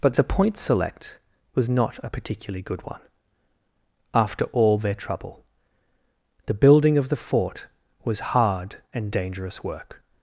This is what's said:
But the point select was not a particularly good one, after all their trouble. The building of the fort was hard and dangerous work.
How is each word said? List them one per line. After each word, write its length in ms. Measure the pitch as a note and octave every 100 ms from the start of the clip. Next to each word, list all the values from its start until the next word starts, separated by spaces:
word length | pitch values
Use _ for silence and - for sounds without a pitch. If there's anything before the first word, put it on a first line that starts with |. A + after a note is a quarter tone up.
But 140 | C3+
the 80 | B2
point 340 | C3+ - G#3 -
select 600 | - A2 E2 - - - _ _ _
was 160 | - A#2+
not 300 | B2+ A#2 -
a 60 | -
particularly 560 | - - G#2 - F#2
good 200 | F#2 F2+
one, 180 | - - _ _ _ _ _ _ _ _ _ _ _
after 300 | A#2+ G#2+ -
all 340 | - B2 A2 G#2+
their 160 | G#2+
trouble. 480 | G2 - F2 - - _ _ _ _ _ _ _ _ _ _ -
The 80 |
building 420 | G#2 C#3 D3+ D3+ D3
of 120 | C3
the 80 | C#3
fort 500 | - B2 F#2 - - _ _ _
was 160 | - G#2+
hard 560 | - B2 A2 F#2 F#2 - _
and 180 | B2 G#2
dangerous 520 | G2 F#2 F#2+ F#2 -
work. 380 | - D#2+ - - _ _